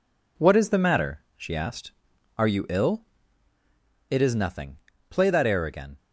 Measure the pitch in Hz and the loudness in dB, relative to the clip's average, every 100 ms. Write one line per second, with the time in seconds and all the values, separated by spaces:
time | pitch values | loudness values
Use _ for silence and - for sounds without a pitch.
0 | _ _ _ _ 165 202 208 196 180 139 | _ _ _ _ 4 4 2 0 2 0
1 | 71 71 _ _ - 78 80 - - _ | -2 -8 _ _ -6 -4 -4 -6 -18 _
2 | _ _ _ - 110 98 - 90 135 220 | _ _ _ -2 0 0 -2 0 0 -2
3 | _ _ _ _ _ _ _ _ _ _ | _ _ _ _ _ _ _ _ _ _
4 | _ 135 135 117 92 - 69 69 _ _ | _ 0 0 0 -2 -6 -14 -16 _ _
5 | _ - 196 175 120 98 78 71 69 69 | _ 0 2 2 2 0 -2 -8 -16 -18
6 | _ | _